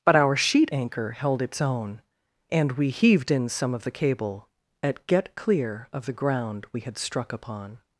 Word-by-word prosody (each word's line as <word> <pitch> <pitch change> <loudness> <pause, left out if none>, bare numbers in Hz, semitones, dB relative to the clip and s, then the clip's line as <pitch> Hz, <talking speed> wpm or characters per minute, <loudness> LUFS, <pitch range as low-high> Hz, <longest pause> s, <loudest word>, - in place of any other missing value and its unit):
But 170 - +8
our 140 -2 +6
sheet 290 - +5
anchor 120 -4 -4
held 130 +3 -1
its 125 +4 -4
own, 115 -6 -2 0.5
and 150 -5 +2
we 140 0 +1
heaved 170 - +5
in 125 -4 +1
some 125 +1 -1
of 120 - -6
the 130 - -4
cable, 110 - -3 0.3
at 140 -2 -3
get 185 0 +2
clear 125 - -1
of 135 -3 -7
the 135 - -5
ground 120 -6 -2
we 120 - -6
had 120 -1 -11
struck 125 -2 -4
upon. 110 -1 -11
130 Hz, 190 wpm, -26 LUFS, 115-140 Hz, 0.5 s, But